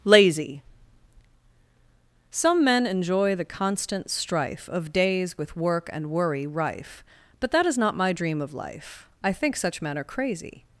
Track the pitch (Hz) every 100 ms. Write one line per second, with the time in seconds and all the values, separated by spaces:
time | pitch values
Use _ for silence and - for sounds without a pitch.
0 | 202 208 190 156 143 139 - - - -
1 | _ - _ _ _ _ _ _ _ _
2 | _ _ _ - 330 349 277 247 240 185
3 | 175 190 196 190 170 - 196 196 - 196
4 | - - - 170 139 - - 175 156 185
5 | 190 185 180 - 151 170 170 170 - 156
6 | 151 160 175 139 143 151 151 - 139 -
7 | - - _ _ 262 320 359 247 214 -
8 | 185 175 170 151 143 131 71 - - -
9 | - _ 196 190 302 - 180 - 151 147
10 | 143 - 269 170 - - _ _